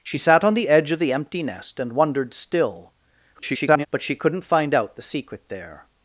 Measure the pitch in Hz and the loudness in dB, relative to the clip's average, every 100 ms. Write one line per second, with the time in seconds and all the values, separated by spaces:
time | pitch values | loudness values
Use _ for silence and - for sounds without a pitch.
0 | - 147 - 160 202 214 175 151 151 165 | -4 0 4 4 4 0 4 4 4 -2
1 | 160 131 147 180 139 92 - - 123 120 | 0 -2 -4 -6 -6 -8 -10 -8 -4 0
2 | 156 139 123 - - 175 127 87 - _ | 2 2 -2 -4 -2 0 0 -4 -20 _
3 | _ _ _ - - 135 143 147 147 139 | _ _ _ -12 -6 -2 4 4 4 -4
4 | - 135 160 180 - 165 147 139 104 - | -4 -2 -2 -2 0 0 2 0 0 -6
5 | - 151 - 107 - 98 87 76 - _ | -4 -4 -6 -16 -12 -14 -12 -18 -20 _